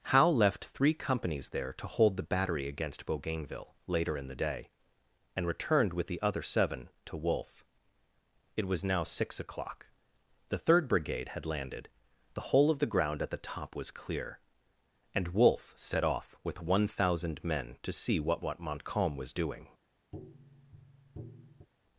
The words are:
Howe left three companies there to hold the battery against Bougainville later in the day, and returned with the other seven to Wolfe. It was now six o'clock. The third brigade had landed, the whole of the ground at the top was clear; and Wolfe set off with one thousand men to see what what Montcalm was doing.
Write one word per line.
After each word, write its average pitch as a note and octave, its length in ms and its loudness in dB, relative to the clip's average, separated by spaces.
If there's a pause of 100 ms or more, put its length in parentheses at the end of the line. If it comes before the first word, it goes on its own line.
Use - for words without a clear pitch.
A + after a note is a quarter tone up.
Howe C#3 240 6
left A2 360 4
three D3 280 2
companies F2+ 560 -2
there C2 240 -4
to - 140 -10
hold G#2+ 300 4
the F#2 60 -4
battery E2+ 440 -2
against C#2+ 380 -6
Bougainville D#2 720 -6 (120)
later E2 300 0
in C#2 100 -6
the C2 80 -8
day, C2+ 360 -2 (640)
and F2+ 100 0
returned G2+ 480 2
with E2+ 140 0
the F2 140 -4
other G2+ 200 0
seven C#2+ 460 0 (180)
to - 100 -8
Wolfe. D2+ 480 -2 (920)
It G2+ 100 -2
was F#2 180 0
now F#2+ 200 2
six - 360 -2
o'clock. - 460 -10 (600)
The G2 100 -2
third E3 300 4
brigade C#2+ 420 0
had E2+ 160 -8
landed, C#2+ 420 -4 (460)
the - 140 -6
whole C#3+ 220 6
of D3 100 0
the C#3+ 60 4
ground D#2+ 360 0
at E2 80 -2
the E2+ 80 -4
top - 380 -8
was C#2+ 160 -6
clear; C#2 500 -6 (760)
and F2 140 0
Wolfe G2+ 460 4
set - 300 0
off D2 400 -2
with E2+ 180 -4
one G2 280 4
thousand E2+ 520 0
men D2 420 -2
to A2+ 100 -4
see - 260 2
what D#2 240 0
what D#2 160 -4
Montcalm D#2+ 560 -2
was C2 160 -8
doing. C#2+ 380 -4 (2250)